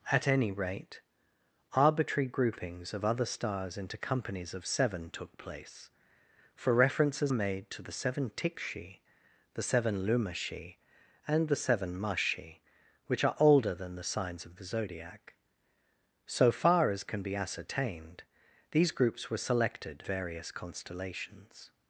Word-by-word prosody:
At 135 0 +3
any 135 -6 +4
rate 95 0 -6 0.7
arbitrary 150 0 +4
groupings 90 -9 -2
of 105 0 -3
other 115 +3 +2
stars 100 -6 -4
into 95 -2 -7
companies 95 -9 -4
of 95 -2 -9
seven 90 -11 0
took - - -11
place, - - -13 0.6
for 125 - +1
references 135 +3 +4
made 100 -3 -1
to - - -8
the - - -12
seven 130 -2 -2
Tikshi, 105 - -5 0.5
the - - -4
seven 110 -6 +1
Lumashi, 110 -6 -2 0.5
and 155 +1 +2
the 145 - +3
seven 95 -9 0
Mashi, 85 -5 -1 0.5
which - - +1
are - - +3
older 145 -10 +8
than 90 0 -9
the 90 - -9
signs 90 -4 -3
of 85 - -18
the 95 - -15
Zodiac; 105 -1 -7 0.9
so 120 -2 +5
far 170 +3 +5
as 100 0 -3
can 105 -3 -5
be 100 0 -4
ascertained 95 -3 -4 0.5
these 165 +1 +4
groups 120 -3 0
were 110 - -2
selected 115 - -1
various 90 -4 -5
constellations. 90 +1 -9
105 Hz, 135 wpm, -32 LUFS, 90-130 Hz, 0.9 s, older